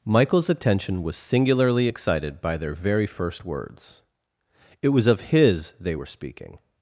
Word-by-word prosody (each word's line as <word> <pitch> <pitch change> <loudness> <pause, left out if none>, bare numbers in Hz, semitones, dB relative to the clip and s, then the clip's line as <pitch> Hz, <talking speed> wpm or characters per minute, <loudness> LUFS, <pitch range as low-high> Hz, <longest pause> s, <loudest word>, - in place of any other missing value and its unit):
Michael's 135 +11 +3
attention 100 - -1
was 80 -1 -6
singularly 125 -1 +2
excited 75 -11 -3
by 80 0 -3
their 75 -2 -7
very 100 +6 -1
first 90 -3 -7
words. - - -11 0.8
It 140 - +2
was 125 -4 +3
of 120 -5 +2
his 105 - +4
they 85 -3 -5
were 70 -2 -10
speaking. - - -15
105 Hz, 150 wpm, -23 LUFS, 80-125 Hz, 0.8 s, his